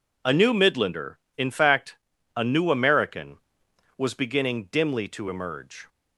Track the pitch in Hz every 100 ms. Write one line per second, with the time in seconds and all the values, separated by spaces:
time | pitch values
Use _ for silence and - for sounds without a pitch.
0 | _ _ 127 147 233 220 190 127 98 80
1 | 69 - _ - 131 - 151 135 - -
2 | _ _ _ - 117 147 175 131 131 143
3 | 101 87 73 71 _ _ _ _ _ -
4 | 131 107 127 139 131 120 95 151 160 123
5 | 101 - 98 90 90 76 67 - - _
6 | _